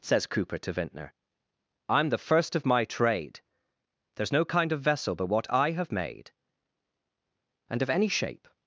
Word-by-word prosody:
Says - - +2
Cooper - - -3
to - - -6
Vintner, - - -7 0.8
"I'm 155 +1 +4
the - - +1
first 165 +1 +2
of 160 - -1
my 125 -4 +4
trade; 115 -9 -1 0.7
There's 105 - -3
no 155 +4 +4
kind 170 -1 +1
of 155 - 0
vessel 150 0 +1
but 95 - -3
what 110 +4 0
I 140 +5 +4
have 170 -4 -4
made. 90 -6 -5 1.4
And 120 +2 -2
of 135 - -1
any 205 +9 +3
shape 190 - -2
140 Hz, 165 wpm, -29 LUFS, 115-165 Hz, 1.4 s, I'm